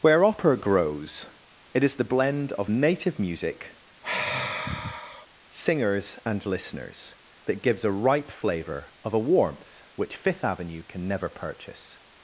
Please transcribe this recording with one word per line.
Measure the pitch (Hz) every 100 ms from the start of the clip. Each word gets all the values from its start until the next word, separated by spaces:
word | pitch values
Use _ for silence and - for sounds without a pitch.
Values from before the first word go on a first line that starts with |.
Where | 160 160
opera | 202 214 170 120
grows, | 101 95 80 76 78 - - - - - -
it | 131
is | 135 -
the | 113
blend | 131 135 143 139
of | - 101
native | 113 151 180 180 147
music, | 92 85 82 - - - - - - - - - - - 50 - - - - - - - -
singers | - - 160 107 101 - -
and | 113 104
listeners | 104 92 - 71 50 - - - - -
that | - 101
gives | 127 104
a | 107
ripe | 98 123 147 139
flavor | - 104 85 76 71 - -
of | 113
a | 110
warmth | 120 180 92 73 - - -
which | - 101 -
Fifth | 190 180
Avenue | 117 92 87 82
can | - 95 90
never | 95 85
purchase. | - 80 - - - - - - -